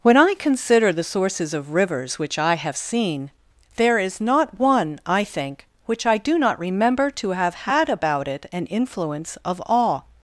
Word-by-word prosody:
When 235 +2 +7
I 330 +7 +8
consider 245 - +3
the 170 -1 -3
sources 185 -3 -2
of 150 -1 -6
rivers 155 -9 0
which 155 -1 -4
I 165 +2 +3
have 155 -4 -6
seen, 155 -7 -3 0.5
there 235 0 +4
is 190 -1 -3
not 265 +7 +1
one, 245 - +2
I 190 +4 +2
think, 140 -9 -8 0.2
which 230 +1 -3
I 220 -1 +5
do 300 +10 0
not 235 -7 +2
remember 230 +11 +1
to 215 -8 -4
have 180 -1 -1
had 300 - +1
about 155 - -1
it 135 +1 -7
an 175 -1 -5
influence 170 -8 -4
of 180 0 -5
awe. 235 0 +2
195 Hz, 180 wpm, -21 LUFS, 160-235 Hz, 0.5 s, I